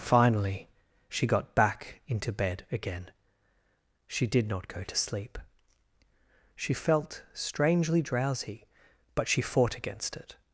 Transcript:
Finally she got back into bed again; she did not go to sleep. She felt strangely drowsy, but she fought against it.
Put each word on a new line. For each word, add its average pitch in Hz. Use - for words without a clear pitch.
Finally 110
she -
got 113
back -
into 110
bed 95
again; 90
she -
did 110
not 95
go 95
to -
sleep. -
She -
felt -
strangely 165
drowsy, 127
but 117
she -
fought -
against -
it. -